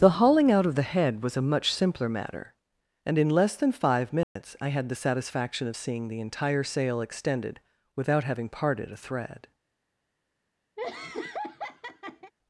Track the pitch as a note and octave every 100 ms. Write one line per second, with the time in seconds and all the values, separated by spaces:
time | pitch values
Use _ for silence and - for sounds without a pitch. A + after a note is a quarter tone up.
0 | F#3+ F3 A#3+ D#4 C#4+ G3+ F3+ C#3 C3+ F#3
1 | D3+ G#2+ B2 C3 C3+ D3 - - F#3 -
2 | A#2 A2+ - - - _ _ _ _ _
3 | - D#3 D3+ D#3 G#3 - C#4+ B3 D3+ B2
4 | B2 D3+ E3+ - - - C#3+ C#3 B2+ B2
5 | C#3 B2+ - C3+ B2 - A#2+ A2+ - A#2
6 | A#2 A2+ A2 - C#3+ C#3+ C3+ D3 C3 A#2+
7 | A#2 - D#3 B2+ G#2+ - _ _ _ -
8 | C3 D3+ B2+ B2 A#2 - D3+ A#2 - G#2+
9 | - B2+ A2+ - - _ _ _ _ _
10 | _ _ _ _ _ _ _ - B4+ C6+
11 | C6+ - - G5+ G#5 - G#5+ - A#4+ -
12 | G4 - G4 _